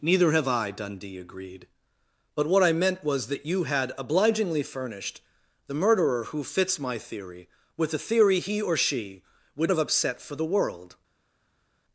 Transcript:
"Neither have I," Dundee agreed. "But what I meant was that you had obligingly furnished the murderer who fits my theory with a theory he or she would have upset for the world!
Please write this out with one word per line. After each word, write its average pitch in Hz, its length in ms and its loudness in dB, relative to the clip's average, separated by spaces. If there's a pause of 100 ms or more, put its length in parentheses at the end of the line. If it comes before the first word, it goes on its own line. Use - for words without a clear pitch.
"Neither 170 280 4
have 151 160 2
I," 117 240 0
Dundee 98 480 -8
agreed. 92 480 -12 (680)
"But 147 140 0
what 190 160 6
I 170 80 6
meant 180 320 0
was 139 240 -2
that 135 180 -6
you 170 200 0
had 131 340 -2
obligingly 170 640 2
furnished 120 580 -8 (460)
the 135 80 -6
murderer 160 480 2
who 147 200 -6
fits 185 360 -2
my 127 180 -4
theory 92 500 -10 (300)
with 160 160 0
a 151 60 -2
theory 208 400 4
he 208 240 -2
or 175 160 0
she 101 460 -4 (320)
would 160 160 2
have 170 80 4
upset 143 420 0
for - 160 -10
the 151 80 -2
world! 117 540 -2 (960)